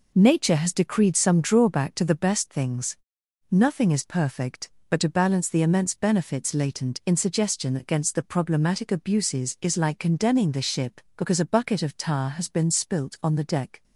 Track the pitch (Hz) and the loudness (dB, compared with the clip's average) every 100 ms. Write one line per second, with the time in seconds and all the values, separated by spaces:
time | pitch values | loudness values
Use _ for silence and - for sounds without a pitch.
0 | _ 185 214 330 - 156 175 - 170 - | _ 6 6 6 2 0 0 -2 -2 2
1 | 196 - 196 175 151 226 233 156 139 - | 2 2 2 2 4 2 4 0 -4 -4
2 | 170 156 180 208 - 151 131 123 123 - | -2 0 0 -2 -4 -4 -4 -4 -8 -10
3 | _ _ _ _ _ 185 254 294 214 143 | _ _ _ _ _ 2 2 2 0 0
4 | - 180 143 - 127 - - - _ 165 | -2 -2 -2 -2 -8 -8 -18 -20 _ -2
5 | 160 180 185 190 170 165 160 190 185 - | 0 2 2 0 0 0 2 2 0 -2
6 | 208 208 - 135 - 147 139 - 127 123 | 0 0 -2 -6 -4 -2 -2 -4 -6 -4
7 | - 175 196 - 208 - 135 131 - 156 | -2 0 0 -2 -2 -2 -4 -4 -2 -2
8 | 151 - - 180 170 156 156 190 226 185 | -2 -4 -2 -4 0 0 2 -2 -4 -4
9 | - 208 - 135 131 - 175 170 156 151 | 0 -2 0 -4 -6 -6 -4 0 -2 0
10 | 175 165 220 254 180 135 - - 127 - | -2 2 2 2 2 0 -4 -4 -4 -8
11 | _ - 175 175 165 220 240 190 147 - | _ -8 -2 0 2 0 0 -2 -4 -6
12 | - 143 135 156 175 170 165 - - 175 | -4 -2 -2 -4 -4 0 0 0 -2 -4
13 | 135 - 160 156 151 143 123 - _ | -4 -4 -2 -2 0 -4 -4 -14 _